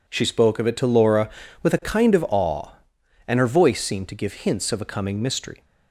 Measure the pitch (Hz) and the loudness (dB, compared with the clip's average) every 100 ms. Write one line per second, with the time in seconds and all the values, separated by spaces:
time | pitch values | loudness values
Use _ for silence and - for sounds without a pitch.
0 | _ - 117 - 113 110 113 117 127 117 | _ -4 -2 2 2 2 -4 0 2 4
1 | 110 107 107 - - - - - - 214 | 6 4 0 -8 -20 -4 -2 -2 -2 2
2 | 233 196 - 101 85 73 - - _ _ | 4 2 2 0 0 -4 -10 -20 _ _
3 | _ _ - 123 127 147 165 104 - 101 | _ _ -2 0 2 4 4 2 -6 -6
4 | 92 104 101 - 202 110 - 104 104 - | -8 -8 -8 -4 -4 -4 -4 -6 -6 -6
5 | 98 101 127 - - - _ _ _ | -4 -4 -4 -6 -10 -18 _ _ _